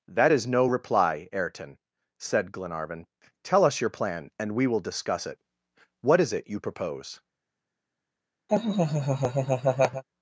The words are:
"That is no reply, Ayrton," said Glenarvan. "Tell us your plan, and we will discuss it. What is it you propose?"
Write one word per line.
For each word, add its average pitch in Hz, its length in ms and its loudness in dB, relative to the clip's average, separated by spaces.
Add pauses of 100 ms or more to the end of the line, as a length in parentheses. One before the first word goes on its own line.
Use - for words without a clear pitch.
"That 120 260 4
is 120 160 2
no 127 180 4
reply, 95 680 0
Ayrton," 80 440 -6 (440)
said 98 320 -2
Glenarvan. 82 560 -8 (340)
"Tell 190 220 4
us 147 160 2
your 113 100 0
plan, 85 480 -6
and 107 140 -4
we 131 160 2
will 113 100 0
discuss 90 480 -4
it. 78 140 -10 (600)
What 160 180 4
is 120 140 0
it - 140 -6
you 104 120 -8
propose?" 82 640 -8 (3000)